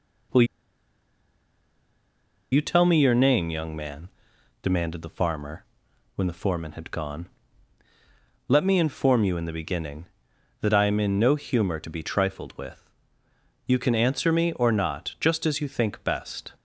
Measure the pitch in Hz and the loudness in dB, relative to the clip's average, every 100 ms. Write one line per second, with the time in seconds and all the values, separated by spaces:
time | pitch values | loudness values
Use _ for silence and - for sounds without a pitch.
0 | _ _ _ 127 120 _ _ _ _ _ | _ _ _ 2 2 _ _ _ _ _
1 | _ _ _ _ _ _ _ _ _ _ | _ _ _ _ _ _ _ _ _ _
2 | _ _ _ _ _ 135 - 175 175 165 | _ _ _ _ _ -2 2 2 4 4
3 | 135 120 135 120 82 80 80 78 76 71 | 4 4 4 2 0 -4 -6 -6 -8 -10
4 | 87 _ _ _ _ _ 92 90 82 82 | -16 _ _ _ _ _ 0 0 0 -6
5 | 82 - 87 78 73 78 _ _ _ _ | -12 -2 -2 -2 -8 -12 _ _ _ _
6 | _ - 92 82 101 87 80 80 82 - | _ -4 -4 -2 -2 -2 -6 -12 -10 -8
7 | 76 76 87 _ _ _ _ _ _ _ | -6 -8 -12 _ _ _ _ _ _ _
8 | _ _ _ _ - 143 185 190 156 - | _ _ _ _ 2 2 4 2 0 0
9 | 135 123 101 87 82 80 80 90 76 73 | 2 4 2 0 -4 -6 -4 -4 -4 -10
10 | 87 _ _ _ _ _ 107 104 104 104 | -16 _ _ _ _ _ 2 4 4 2
11 | 104 98 117 147 - 120 98 80 80 82 | 0 2 2 0 0 0 0 -2 -6 -8
12 | 76 - 98 - 73 - 67 - _ _ | -4 -2 -2 -2 -12 -10 -12 -12 _ _
13 | _ _ _ _ _ _ - 127 123 113 | _ _ _ _ _ _ -2 0 2 2
14 | 120 135 170 165 170 - 120 107 85 73 | 2 0 0 0 0 0 2 2 0 -4
15 | - - 156 160 160 143 143 - 110 - | -10 -2 -2 0 -4 -4 -6 -2 -2 -2
16 | - 71 - - - _ | -4 -4 -6 -14 -16 _